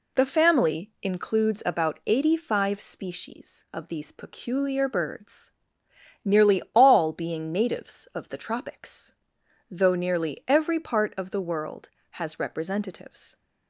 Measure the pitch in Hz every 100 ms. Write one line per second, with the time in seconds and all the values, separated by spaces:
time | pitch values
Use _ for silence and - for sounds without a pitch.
0 | _ - 262 320 330 311 170 156 196 _
1 | 196 185 - 220 220 208 - 175 160 -
2 | - 247 311 320 - 208 196 202 - -
3 | 185 175 - - - - _ 160 156 160
4 | 147 - - - - 262 277 269 269 208
5 | 151 - 202 - - _ _ _ _ _
6 | - _ 202 208 208 196 - 226 269 220
7 | 160 160 170 160 160 170 233 - - -
8 | - - - 147 - 233 - - - -
9 | - _ _ _ _ _ _ 175 185 180
10 | 180 175 160 - - 294 311 330 - 220
11 | 214 - 185 196 170 160 156 - - _
12 | _ - 160 - 143 - 170 202 202 -
13 | - - - - _ _